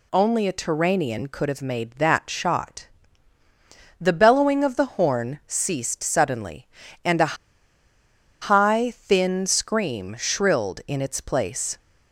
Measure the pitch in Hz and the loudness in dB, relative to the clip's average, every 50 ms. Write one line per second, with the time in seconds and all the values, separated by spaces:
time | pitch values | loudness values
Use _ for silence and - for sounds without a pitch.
0 | _ _ - 180 202 226 233 226 208 190 - - - - 160 151 170 180 196 190 | _ _ 0 2 2 2 2 0 0 -2 -4 -4 -4 -4 0 0 2 0 2 0
1 | 160 123 110 110 127 143 - - 151 143 139 - 143 131 127 117 117 117 117 135 | -2 -2 -4 -6 -8 -10 -6 -4 -4 -4 -4 -6 -6 -6 -4 -4 -6 -8 -4 0
2 | 151 160 147 - _ - - - - 180 160 - - - _ - - _ _ _ | 2 2 2 2 _ -8 -10 -4 -2 -2 -2 -2 -4 -6 _ -20 -20 _ _ _
3 | _ _ _ _ _ _ _ _ _ _ _ _ _ _ - - - - _ _ | _ _ _ _ _ _ _ _ _ _ _ _ _ _ -20 -20 -20 -20 _ _
4 | 170 185 175 160 214 226 254 277 285 285 277 277 285 277 247 - 285 262 - - | -2 -2 4 6 8 8 8 6 4 2 2 2 0 0 0 -2 -2 -2 0 0
5 | 180 151 127 120 117 120 143 - _ _ - - - - 180 127 117 - - _ | 2 2 2 0 -2 -6 -8 -10 _ _ -6 -4 -4 -2 -4 -4 -4 -6 -8 _
6 | - - - 170 151 139 131 113 104 87 80 - - _ _ - - - - _ | -6 -2 2 2 2 2 0 -6 -8 -10 -12 -14 -20 _ _ -20 -20 -20 -20 _
7 | _ 170 170 165 165 143 - - _ _ _ _ _ _ _ _ _ _ _ _ | _ -2 0 2 0 -2 -2 -12 _ _ _ _ _ _ _ _ _ _ _ _
8 | _ _ _ _ _ _ _ _ - - 208 196 202 208 214 226 240 247 226 _ | _ _ _ _ _ _ _ _ 0 2 4 4 6 4 2 2 0 -4 -6 _
9 | _ - 202 185 185 185 185 185 190 185 - - - - 214 220 208 156 120 104 | _ 2 2 4 4 0 0 -2 -2 0 -2 -2 -2 -2 -2 -2 -2 -2 -6 -6
10 | 92 92 107 117 - - - - 196 196 165 127 104 95 85 - - - 143 135 | -8 -10 -10 -8 -6 -6 -2 0 2 2 2 2 0 -4 -6 -10 -8 -6 -4 -4
11 | 135 - - - - - 160 135 107 90 117 - - - - _ _ _ _ _ | -4 -4 -6 -10 -6 -2 -2 -2 -2 -2 -4 -6 -6 -6 -8 _ _ _ _ _
12 | _ _ | _ _